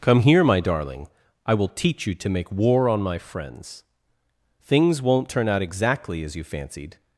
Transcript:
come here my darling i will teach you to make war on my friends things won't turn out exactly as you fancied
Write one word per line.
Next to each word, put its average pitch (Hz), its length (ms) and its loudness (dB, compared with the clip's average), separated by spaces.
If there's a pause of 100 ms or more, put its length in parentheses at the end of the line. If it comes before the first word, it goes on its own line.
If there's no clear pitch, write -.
come 123 200 4
here 156 220 6
my 104 180 4
darling 73 480 -4 (360)
i 113 80 0
will 101 140 0
teach - 400 -4
you 92 80 -2
to - 140 -6
make 90 220 -4
war 120 380 2
on 107 140 0
my 90 160 -4
friends - 640 -14 (760)
things 151 420 2
won't 127 260 0
turn 113 200 -2
out 98 120 0
exactly 95 640 -4
as 76 140 -10
you 78 80 -8
fancied 73 540 -12 (180)